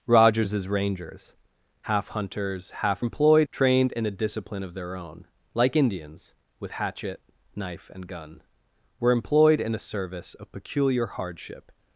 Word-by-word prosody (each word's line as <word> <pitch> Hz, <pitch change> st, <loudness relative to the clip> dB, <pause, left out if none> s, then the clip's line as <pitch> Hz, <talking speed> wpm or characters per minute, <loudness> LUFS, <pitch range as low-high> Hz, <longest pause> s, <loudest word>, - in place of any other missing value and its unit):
Rogers's 110 Hz, -4 st, +5 dB
Rangers, 100 Hz, -3 st, -4 dB, 0.5 s
half 105 Hz, -2 st, -1 dB
hunters, 100 Hz, -2 st, -5 dB
half 105 Hz, +3 st, -1 dB
employed, 150 Hz, +5 st, +5 dB
trained 130 Hz, -1 st, +3 dB
in 115 Hz, -2 st, -3 dB
a -, -, 0 dB
discipline 105 Hz, -1 st, -4 dB
of 90 Hz, -2 st, -9 dB
their 95 Hz, 0 st, -7 dB
own, 85 Hz, 0 st, -12 dB, 0.3 s
like 125 Hz, +4 st, +3 dB
Indians, 95 Hz, -, -1 dB, 0.3 s
with -, -, -9 dB
hatchet, -, -, -5 dB, 0.3 s
knife, 90 Hz, -4 st, -8 dB
and 95 Hz, -1 st, -12 dB
gun, 80 Hz, -4 st, -12 dB, 0.6 s
were 120 Hz, +1 st, +4 dB
employed 150 Hz, +6 st, +5 dB
in 115 Hz, 0 st, -2 dB
a -, -, -3 dB
service 95 Hz, -4 st, -6 dB
of -, -, -17 dB
peculiar 130 Hz, -4 st, 0 dB
hardship. 90 Hz, -3 st, -10 dB
105 Hz, 140 wpm, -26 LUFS, 95-120 Hz, 0.6 s, Rogers's